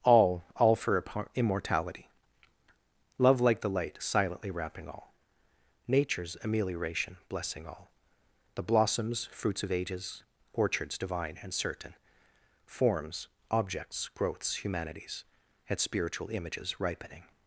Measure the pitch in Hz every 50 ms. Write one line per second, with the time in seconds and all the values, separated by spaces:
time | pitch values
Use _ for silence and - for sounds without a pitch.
0 | - 123 120 113 101 90 90 87 - _ - - 120 110 110 - - 117 101 90
1 | - - - 104 104 - _ 135 120 110 95 98 - - 101 80 85 87 - -
2 | - _ _ _ _ _ _ _ _ _ _ _ _ _ _ _ _ _ _ _
3 | _ _ _ - 127 127 135 123 123 120 113 - - 104 95 92 85 78 - -
4 | - - - 107 98 90 85 - - 101 87 85 80 78 - - 80 78 76 78
5 | - - _ _ _ _ _ _ _ _ _ _ _ _ _ _ _ - 123 139
6 | 143 - - - 87 85 - - - 110 110 110 101 92 90 85 85 82 85 -
7 | - - 92 - _ _ - 87 - - - - 80 82 - - - _ _ _
8 | _ _ _ _ _ _ _ _ _ _ _ - 92 101 113 110 110 107 - -
9 | 107 113 120 - - - - - - 110 98 - - 92 92 90 92 - 92 92
10 | 95 - - - _ _ _ _ _ _ - - 107 98 - - 78 73 - -
11 | - 90 92 87 85 78 80 - - 95 - - - 85 78 _ - 69 - _
12 | _ _ _ _ _ _ _ _ _ _ _ _ _ - - - 131 120 95 80
13 | 73 78 78 - - _ _ _ _ _ 113 113 104 92 92 78 78 _ - -
14 | - - _ - 101 90 76 - - - - - - 104 92 85 82 78 80 82
15 | - - - - - _ _ _ _ _ _ _ _ - 104 - - - - 101
16 | 85 82 - - 85 - 110 101 85 82 - - - - - - 98 87 85 -
17 | - - - 85 85 - _ _ _